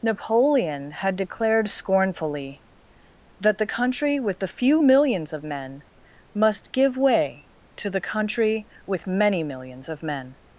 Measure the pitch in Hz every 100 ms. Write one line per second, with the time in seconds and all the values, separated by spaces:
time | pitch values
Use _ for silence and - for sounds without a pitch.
0 | 226 208 - 226 285 285 170 143 143 151
1 | 196 190 190 - 220 220 208 - - 190
2 | 190 180 156 147 135 139 _ _ _ -
3 | - _ _ - 208 208 208 - 247 247
4 | 294 285 226 185 185 - 247 311 277 262
5 | 294 190 151 151 151 143 135 139 - _
6 | - - _ 208 220 208 - 254 269 254
7 | 269 220 143 123 - - _ - 208 185
8 | - 214 214 - 220 220 208 - - 190
9 | - 190 208 190 156 131 127 127 135 156
10 | 160 143 127 127 -